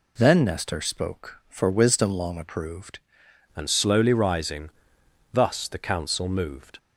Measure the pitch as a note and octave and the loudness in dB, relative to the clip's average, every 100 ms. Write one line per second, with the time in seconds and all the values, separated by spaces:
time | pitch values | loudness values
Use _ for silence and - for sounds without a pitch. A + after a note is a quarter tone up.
0 | _ - A#2+ F3 A2+ E2 - D#2 - - | _ 4 6 6 2 -2 -6 -6 -6 -6
1 | E2+ - - - _ - G2 G2 A#2+ - | -8 -8 -18 -20 _ -2 0 4 4 4
2 | G#2 F#2+ F2 E2+ D#2+ - D#2+ E2+ - - | 0 -2 -6 -8 -8 -8 -8 -12 -16 -20
3 | _ _ _ _ _ - D2+ - G#2 G#2 | _ _ _ _ _ -12 -4 0 4 4
4 | A#2 A#2+ G2 E2+ D#2 D2 D#2 _ _ _ | 4 4 2 0 -4 -10 -12 _ _ _
5 | _ _ _ B2 B2 - - F2+ - F#2 | _ _ _ 2 2 0 -10 -10 -4 -4
6 | D2 - F2+ F#2+ D#2+ C2+ - - _ | -2 -4 -2 -2 -4 -8 -18 -20 _